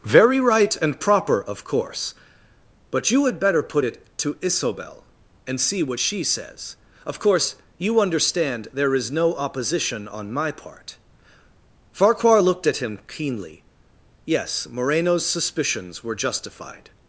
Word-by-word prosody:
"Very 260 +4 +7
right 220 -4 +4
and 150 -4 -1
proper, 205 -2 +3
of - - -10
course. - - -3 0.8
But - - +1
you 275 +3 +4
had 255 - -1
better 195 0 +3
put 145 -4 -1
it 120 - -7
to 145 -1 -2
Isobel, 185 0 -3 0.4
and 130 0 -4
see 175 +6 +2
what 125 -4 -3
she 205 +10 0
says. - - -3 0.3
Of - - -8
course, 180 - +2 0.2
you 220 +6 +2
understand 160 - +1
there 140 0 0
is 130 -2 -1
no 165 +2 +1
opposition 135 -5 -3
on 105 0 -11
my 150 +3 -2
part." - - -17 0.9
Farquhar 220 +1 +5
looked 180 -1 +1
at - - +2
him 115 -7 -6
keenly. 130 - -8 0.6
Yes, - - -2
Moreno's 160 +8 +1
suspicions 155 - -1
were 115 -1 -5
justified. 100 - -6
160 Hz, 140 wpm, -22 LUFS, 130-195 Hz, 0.9 s, Very